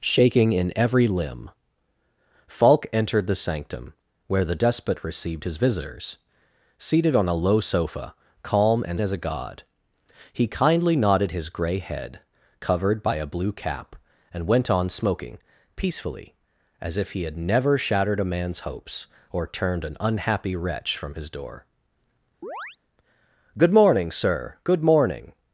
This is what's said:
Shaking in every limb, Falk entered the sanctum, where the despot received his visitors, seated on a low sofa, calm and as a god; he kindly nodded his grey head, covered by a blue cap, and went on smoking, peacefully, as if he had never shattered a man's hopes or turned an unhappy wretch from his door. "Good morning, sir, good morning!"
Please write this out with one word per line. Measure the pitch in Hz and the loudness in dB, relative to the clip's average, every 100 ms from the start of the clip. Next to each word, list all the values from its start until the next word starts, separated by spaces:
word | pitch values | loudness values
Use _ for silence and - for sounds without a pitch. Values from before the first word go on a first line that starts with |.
Shaking | - - 123 120 113 | 0 4 4 6 4
in | 92 90 | 2 0
every | - 117 123 117 | 0 2 4 4
limb, | 90 76 62 57 _ _ _ _ _ _ _ _ _ _ | 2 -2 -6 -14 _ _ _ _ _ _ _ _ _ _
Falk | - 120 147 - | 4 6 6 4
entered | 113 110 110 95 | -2 2 0 0
the | |
sanctum, | 95 - 78 71 60 62 _ _ _ | -2 -2 -4 -6 -10 -10 _ _ _
where | _ 95 | _ 0
the | 85 | 0
despot | 82 117 - - 92 | 2 2 2 -4 -4
received | 82 - 85 80 | -4 -6 -6 -6
his | 90 78 | -6 0
visitors, | 127 98 71 - - - _ _ _ _ _ _ | 0 0 -6 -10 -12 -14 _ _ _ _ _ _
seated | - 160 160 | 0 2 4
on | 127 90 | 2 2
a | |
low | 85 90 107 | 2 2 2
sofa, | - 92 80 - - _ _ _ | 2 -2 -2 -6 -12 _ _ _
calm | - 104 107 113 - | 0 2 4 2 -2
and | 87 | -2
as | 101 | -2
a | 95 | -4
god; | - 67 58 - _ _ _ _ _ _ - | -6 -6 -8 -14 _ _ _ _ _ _ -14
he | - 120 | -4 -2
kindly | - 143 170 170 165 | 2 2 4 2 2
nodded | 104 98 98 | 4 4 2
his | 87 80 | -2 -6
grey | - 82 95 | -4 -2 -2
head, | - 69 - - _ _ _ _ | -4 -8 -8 -14 _ _ _ _
covered | - 90 98 110 | -2 0 0 0
by | 107 78 | -2 -4
a | 73 | -4
blue | 87 95 | -4 -4
cap, | - 82 67 - - _ _ _ | -4 -6 -6 -10 -20 _ _ _
and | 87 85 | -8 2
went | 123 123 | 2 4
on | 92 90 | 0 0
smoking, | - 107 90 64 - _ _ _ - | 0 -2 -2 -6 -16 _ _ _ -6
peacefully, | 190 - 175 110 - _ _ _ _ _ | -6 -4 -8 -10 -14 _ _ _ _ _
as | 85 85 | -6 -4
if | 98 | -4
he | 98 | -4
had | 82 78 | -6 -4
never | 85 117 135 139 | 0 2 2 0
shattered | - 98 98 101 | 0 0 0 0
a | 95 | -2
man's | 87 87 87 | -2 -4 -6
hopes | - 64 - - - _ _ | -8 -10 -12 -14 -14 _ _
or | 90 82 | -6 -6
turned | - 92 90 | -2 -2 0
an | 78 - | -4 -4
unhappy | 107 110 113 104 95 90 | -2 -2 -2 -2 -2 -4
wretch | 87 69 - - | -4 -4 -6 -6
from | 73 | -8
his | 76 76 | -8 -10
door. | 71 65 57 _ _ _ _ _ _ _ _ 415 719 - - _ _ _ _ _ _ _ 107 | -10 -12 -14 _ _ _ _ _ _ _ _ -12 -10 -12 -18 _ _ _ _ _ _ _ 2
"Good | 170 | 6
morning, | 214 202 110 82 | 8 6 4 0
sir, | - 101 78 60 - | 0 0 0 -4 -6
good | - 180 | 0 2
morning!" | 160 160 113 64 - _ _ | 6 4 4 -2 -12 _ _